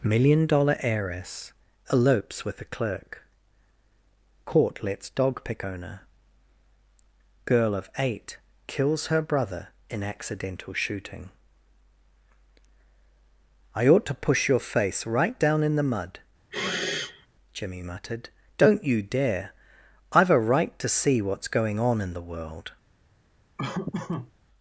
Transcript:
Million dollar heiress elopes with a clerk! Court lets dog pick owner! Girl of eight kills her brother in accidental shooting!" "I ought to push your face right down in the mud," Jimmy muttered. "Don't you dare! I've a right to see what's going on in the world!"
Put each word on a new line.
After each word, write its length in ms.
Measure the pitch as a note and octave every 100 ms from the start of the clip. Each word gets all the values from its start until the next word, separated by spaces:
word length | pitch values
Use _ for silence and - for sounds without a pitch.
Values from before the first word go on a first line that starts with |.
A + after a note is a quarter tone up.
Million 440 | G#2+ A2 C3+ D#3 D#3+
dollar 300 | D3 C#3+ D3
heiress 720 | B2 A2 F#2+ F2+ - - - _ _ _ -
elopes 500 | C3 B2+ A#2+ - -
with 160 | G#2 -
a 60 |
clerk! 580 | - - A2 F#2 - - _ _ _ _ _ _ _ _ _ _ _ _ -
Court 360 | D#3+ A2+ -
lets 280 | G2+ G2+ -
dog 340 | - C3 B2+
pick 220 | - A2
owner! 380 | G2 F#2 F2+ F#2+ _ _ _ _ _ _ _ _ _ _ _ _ _ _ -
Girl 280 | A#2+ A2+
of 160 | G2+ - -
eight 400 | C3+ G#2 - - _ _ -
kills 400 | - C#3 D#3 -
her 120 | D#3+
brother 500 | D3+ C#3+ A2 E2+ - _ _
in 140 | A2
accidental 720 | G2+ - - G2+ F#2+ F#2 -
shooting!" 560 | F#2+ - G#2 - E2+ F2+ _ _ _ _ _ _ _ _ _ _ _ _ _ _ _ _ _ _ _ _ _ _ _ _
"I 140 | G#2 B2
ought 160 | F#3
to 180 | - C3
push 280 | - C3+ -
your 100 | B2
face 460 | - A#2+ G2+ - A2+
right 320 | A2+ F3+ B3+
down 220 | D3+ D#3
in 140 | D3+ D3+
the 140 | C#3+
mud," 300 | A2 F2+ - _ _ _ - G3 F#3+ - - - - _ _ _
Jimmy 300 | - G2 F2+
muttered. 480 | F2+ F2+ - A#2+ - _ _ -
"Don't 260 | D#3+ G3+
you 200 | D3 A2+
dare! 480 | G2+ B2+ C3+ F2+ F2+ - _ - - _ _
I've 180 | D#3+ F3+
a 80 | C#3+
right 400 | A2 C3+ - -
to 100 | C3+
see 320 | - D3 B2+
what's 260 | G2 F#2+ -
going 320 | A#2+ A2 G#2
on 220 | A#2+ A2+
in 140 | F#2+
the 120 | F2 E2+
world!" 440 | E2 D#2+ D#2+ - - _ _ _ _ _ _ _ - C3+ F#3 - F3 - D3+ - _ _ _